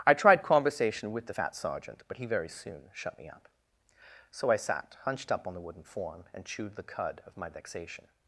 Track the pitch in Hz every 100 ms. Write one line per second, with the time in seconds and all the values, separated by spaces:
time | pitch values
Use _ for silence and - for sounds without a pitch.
0 | - 147 208 180 - 151 143 - 113 -
1 | 104 113 113 101 85 - 87 71 - -
2 | - - 120 107 82 - - 78 67 -
3 | 85 - 78 - _ _ _ _ _ _
4 | - - _ - 131 107 - 76 - -
5 | - 135 - 101 95 90 85 82 78 -
6 | 85 80 - 95 95 - 104 101 92 -
7 | 85 - - - 85 80 - 90 82 -
8 | - _